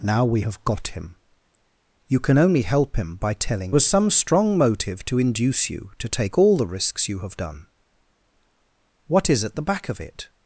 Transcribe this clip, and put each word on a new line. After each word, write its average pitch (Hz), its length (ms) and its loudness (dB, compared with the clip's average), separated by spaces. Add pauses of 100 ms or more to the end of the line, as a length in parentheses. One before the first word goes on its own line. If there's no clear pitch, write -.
Now 107 220 2
we 113 160 2
have 104 240 -6
got - 240 -4
him 85 300 -12 (880)
you 131 120 2
can 139 200 4
only 165 240 4
help 139 320 0
him 87 200 -2
by 107 180 -2
telling 95 400 -4
was 143 120 4
some 202 240 2
strong 202 480 2
motive 107 460 0
to 127 160 -2
induce 123 500 0
you - 300 -10
to - 80 -8
take - 300 -2
all 202 180 6
the 127 120 0
risks - 420 -6
you 98 100 -6
have 92 160 -10
done. 76 320 -10 (1400)
What 180 220 2
is 120 140 2
at 110 120 -8
the 151 120 -6
back 196 220 -6
of 110 100 -8
it?" - 300 -14 (160)